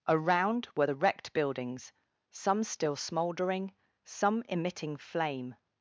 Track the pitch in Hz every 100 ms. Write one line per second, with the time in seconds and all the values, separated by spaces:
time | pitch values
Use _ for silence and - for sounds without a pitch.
0 | - 160 160 175 196 233 - - 143 139
1 | 190 - - 160 143 131 123 127 - _
2 | _ _ _ - 202 202 220 - 151 139
3 | - 165 175 170 185 190 190 _ _ _
4 | - - 208 226 - 175 175 - 156 147
5 | - 170 160 135 123 120 _ _